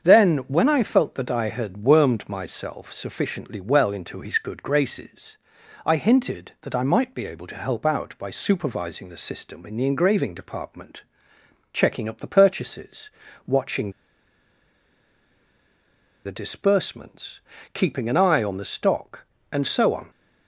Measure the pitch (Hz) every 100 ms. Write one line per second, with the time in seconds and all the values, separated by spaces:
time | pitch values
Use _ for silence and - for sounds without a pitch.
0 | 170 220 196 151 127 143 254 285 214 196
1 | 151 - 131 120 110 120 107 95 110 156
2 | 139 113 - 98 92 - 92 - - -
3 | 113 - 147 - - 104 95 143 110 101
4 | 87 95 104 - - 90 - 147 135 -
5 | - - - - _ _ - - - 160
6 | 208 254 - 92 90 _ 139 127 131 190
7 | 262 - 95 82 90 - 123 139 156 139
8 | - - 98 - - 190 139 107 85 -
9 | 90 87 - - - 80 90 110 135 139
10 | 180 208 120 85 - 90 73 90 87 -
11 | _ _ _ _ _ _ _ - - -
12 | 110 113 - - 196 - - - - -
13 | - _ - - - 131 - - 104 -
14 | _ _ _ _ _ _ _ _ _ _
15 | _ _ _ _ _ _ _ _ _ _
16 | _ _ 98 92 101 - 196 196 - -
17 | - _ - - _ - - - 170 135
18 | 113 143 190 147 104 95 98 - 202 -
19 | - - _ _ _ 143 139 - 214 95
20 | - _ _ _